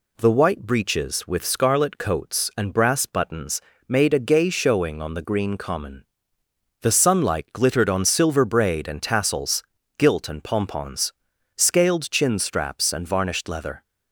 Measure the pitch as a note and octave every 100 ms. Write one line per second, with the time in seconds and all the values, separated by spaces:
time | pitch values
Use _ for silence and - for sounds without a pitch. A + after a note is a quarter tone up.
0 | _ _ A2+ A2+ E3 - G#2+ A#2+ G2 E2
1 | C2+ - - E2+ - - C3 C#3 D3 -
2 | G#2+ D#2+ - - - - G2+ G2 A#2 C3+
3 | - F#2+ - D#2+ D2 - _ _ - B2+
4 | D3 C#3+ A#2+ D#3 F3+ - C#3+ G#2 E2+ D#2
5 | D#2 D#2+ D#2 G2+ G2+ G2 - E2 C#2+ C2+
6 | _ _ _ _ _ _ _ _ A#2 -
7 | F3 F#3 B2 D#2+ - - B2+ C3 G2+ F#2+
8 | F#2+ - E3 C#3+ A#2 A#2 G#2 D#2+ D2 D2+
9 | - A2 - D2 C#2 - _ _ _ -
10 | D3 F#2 - D2+ - A2 G2 D2+ C#2 C2
11 | - _ _ _ _ - - F3+ F3 F3
12 | D3 - C#3 G#2 - F#2 C#2+ - - D2+
13 | E2+ F#2+ F#2 F2 - E2 E2+ C2 _ _
14 | _